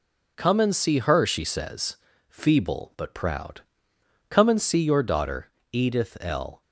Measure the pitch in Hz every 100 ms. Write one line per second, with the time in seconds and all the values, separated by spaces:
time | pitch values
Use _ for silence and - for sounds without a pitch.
0 | _ _ _ - 170 208 214 185 - 143
1 | 120 160 110 - - - 80 - - -
2 | _ _ _ - 151 151 85 67 - -
3 | 80 - 90 73 80 - _ _ _ _
4 | _ _ _ - 226 220 - 170 156 143
5 | 117 78 71 67 - _ _ 120 123 123
6 | 113 - 87 69 65 - _